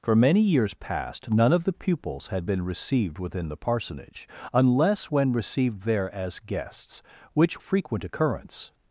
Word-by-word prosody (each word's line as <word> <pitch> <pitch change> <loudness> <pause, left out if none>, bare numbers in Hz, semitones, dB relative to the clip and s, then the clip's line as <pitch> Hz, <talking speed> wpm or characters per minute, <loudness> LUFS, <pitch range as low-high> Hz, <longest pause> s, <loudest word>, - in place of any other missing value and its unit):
For 110 - +3
many 135 - +7
years 135 - +3
past 105 - -7
none 115 +7 +6
of 175 -1 +3
the 190 - 0
pupils 150 - -4
had 95 -2 -5
been 95 -3 -1
received 90 - -2
within 90 -3 -6
the 75 - -8
parsonage, 115 - -5 0.3
unless 130 +11 +4
when 140 -3 +3
received 115 -2 -1
there 105 -4 -1
as 95 -3 -4
guests, - - -8 0.3
which 165 +2 +3
frequent 195 0 -2
occurrence. - - -3
115 Hz, 155 wpm, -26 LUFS, 95-145 Hz, 0.3 s, many